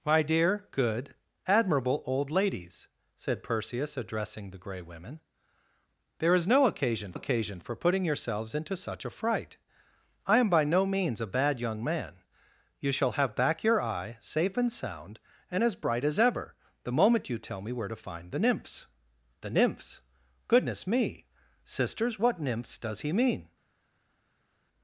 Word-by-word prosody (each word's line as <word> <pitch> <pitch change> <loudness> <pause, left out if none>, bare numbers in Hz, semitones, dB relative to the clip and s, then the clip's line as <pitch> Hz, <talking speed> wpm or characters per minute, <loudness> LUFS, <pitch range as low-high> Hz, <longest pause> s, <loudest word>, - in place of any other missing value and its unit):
"My 155 +1 +5
dear, 170 +7 +2
good, 120 0 -1 0.3
admirable 150 - +3
old 135 +2 -1
ladies," 185 - -1 0.3
said - - -3
Perseus, 120 +6 -2
addressing 105 -3 -5
the 95 - -13
Gray 95 0 -9
Women, 85 - -13 1.0
"there 170 +2 +4
is 180 -1 +3
no 270 +5 +7
occasion 115 - 0
occasion 110 -7 -2
for 120 +7 -7
putting 180 - +2
yourselves 110 -7 -1
into 155 +6 -3
such 185 - -3
a - - -5
fright. 230 0 -2 0.7
I - - +6
am 245 -3 +5
by 165 -5 +5
no 180 +6 +3
means 195 - 0
a 110 -4 -5
bad 140 -1 +2
young 110 -2 -3
man. - - -4 0.6
You 140 - 0
shall 135 -2 +2
have 135 -6 0
back 160 +6 +2
your 220 0 +4
eye, 115 +2 -4
safe 165 - 0
and 245 -1 +2
sound, 100 - -7 0.3
and 185 +4 0
as 235 -5 +3
bright 120 0 -1
as 150 +4 +1
ever, 245 +2 +2 0.3
the 125 +1 -3
moment 220 +7 +5
you 120 -3 -2
tell 95 - -7
me 110 +5 -6
where 115 -5 -4
to 115 - -6
find 90 -5 -11
the - - -2
Nymphs." - - 0 0.6
"The - - -7
Nymphs! - - +1 0.5
Goodness 245 -5 +3
me! 245 +4 0 0.4
sisters, 230 -1 -1
what 235 -4 +2
Nymphs 120 -5 -2
does 110 -2 -5
he 150 - -2
mean?" 245 +6 +1
145 Hz, 160 wpm, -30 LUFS, -, 1.0 s, no